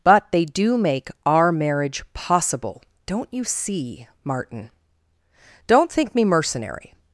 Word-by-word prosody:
But 205 - +6
they 170 -1 +2
do 205 - 0
make 150 - -1 0.2
our 160 +4 +5
marriage 145 -3 -2
possible. 170 -10 -1 0.2
Don't 210 +8 -5
you 250 0 -5
see, 135 - -4 0.2
Martin? 120 -5 -8 1.0
Don't 285 +9 +6
think 310 -4 -1
me 235 - +4
mercenary. 160 - -1
165 Hz, 125 wpm, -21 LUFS, 135-210 Hz, 1.0 s, But